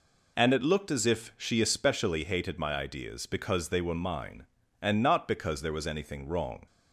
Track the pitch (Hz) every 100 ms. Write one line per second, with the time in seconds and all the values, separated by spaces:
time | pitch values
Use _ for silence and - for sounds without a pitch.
0 | _ _ _ - 120 131 147 196 202 139
1 | 113 113 - _ - 117 107 - 135 -
2 | 107 80 78 90 92 76 76 71 71 69
3 | 57 58 - 98 - 92 78 90 85 85
4 | 90 76 50 52 - _ _ _ 101 107
5 | 131 170 - 110 87 73 80 78 78 76
6 | 76 71 69 85 67 57 - _ _